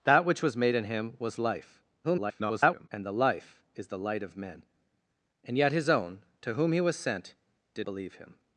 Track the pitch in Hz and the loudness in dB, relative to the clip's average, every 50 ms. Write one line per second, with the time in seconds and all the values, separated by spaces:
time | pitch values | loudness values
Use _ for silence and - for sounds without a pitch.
0 | _ 139 139 160 175 175 165 - - 151 113 120 123 123 120 120 104 101 113 110 | _ 6 6 6 6 2 0 2 0 -2 0 2 2 2 2 0 -2 -2 -4 -4
1 | 110 113 123 - 120 113 - - 117 113 104 80 - - - _ _ _ _ _ | -6 -6 -8 -6 -6 -6 -4 -2 -2 -2 -2 -4 -10 -16 -20 _ _ _ _ _
2 | _ 156 180 175 101 104 - - 107 107 110 104 - 160 - - - - - 104 | _ -2 -2 0 -2 -4 -4 -4 -4 -2 2 4 4 4 4 2 -10 -10 -10 -8
3 | 95 98 101 113 131 131 101 82 - - - _ _ _ _ - - _ 104 92 | -6 -4 0 2 2 2 2 0 -8 -16 -20 _ _ _ _ -14 -12 _ -8 -6
4 | 98 104 107 104 101 90 82 95 98 95 82 85 - _ _ _ _ _ _ _ | -4 -4 -4 -4 -6 -8 -10 -10 -10 -10 -12 -16 -20 _ _ _ _ _ _ _
5 | _ _ _ _ _ _ _ _ _ - 120 131 143 143 147 170 147 151 156 123 | _ _ _ _ _ _ _ _ _ -2 0 2 2 4 2 2 4 4 4 4
6 | 90 85 92 101 _ _ _ _ - 123 113 131 160 165 160 175 180 175 151 - | 2 -2 -10 -14 _ _ _ _ -8 -6 -2 0 0 2 2 2 2 0 -2 -2
7 | - 135 107 95 - - - _ _ _ _ _ _ _ _ 110 104 101 95 98 | -4 -4 -4 -4 -8 -14 -20 _ _ _ _ _ _ _ _ -8 -8 -6 -6 -8
8 | 95 87 - - - - - _ _ _ _ | -8 -10 -12 -16 -20 -20 -20 _ _ _ _